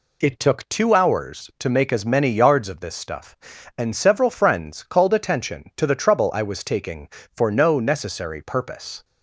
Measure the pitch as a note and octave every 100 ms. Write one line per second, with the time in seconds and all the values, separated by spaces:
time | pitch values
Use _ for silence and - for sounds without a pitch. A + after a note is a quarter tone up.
0 | _ _ C#3+ - C#3+ C3 - - A3+ G3+
1 | F3+ F2 C2+ - - _ C3 B2 C3+ A2+
2 | G#2 C3+ C#3 G#2+ B2 C#3+ G2 D#2+ E2+ -
3 | - D2+ - _ - - - - A#2 A2
4 | F#3+ G#3 B3 - F#3+ F#2+ D#2 - - -
5 | F#3 G#3+ - C#3+ - D#2 - - D3 C#3
6 | - G#3 G2+ G#2 G#2 G2 - A2 F#2 D#2
7 | D2 - - - A2+ G#2+ E3 D3 A#2 D3+
8 | G2 - F2 D#2 - C3 - - - -
9 | _ _